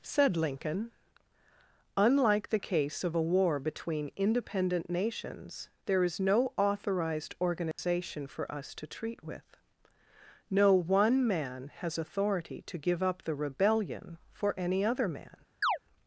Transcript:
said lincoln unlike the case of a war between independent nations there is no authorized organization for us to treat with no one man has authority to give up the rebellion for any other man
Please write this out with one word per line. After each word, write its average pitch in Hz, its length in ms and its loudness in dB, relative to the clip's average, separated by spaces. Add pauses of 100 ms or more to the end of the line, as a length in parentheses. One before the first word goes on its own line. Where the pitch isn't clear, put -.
said 269 320 2
lincoln 160 560 -2 (1040)
unlike 220 540 4
the 208 160 0
case 151 380 0
of 170 100 0
a 165 80 2
war 170 380 2
between 151 560 -4
independent 196 720 0
nations 175 800 -4 (160)
there 190 180 2
is 180 160 -2
no 202 380 2
authorized 185 800 -2
organization 175 880 -2
for - 260 -8
us 143 240 -10
to - 120 -10
treat - 360 -10
with - 340 -12 (920)
no 202 240 6
one 202 540 4
man 135 400 -2
has 165 320 -6
authority 180 640 -2
to - 160 -10
give 175 240 0
up 185 220 -2
the 156 100 -2
rebellion 160 840 0 (140)
for - 260 -2
any 180 260 0
other 233 240 0
man 123 300 -8 (680)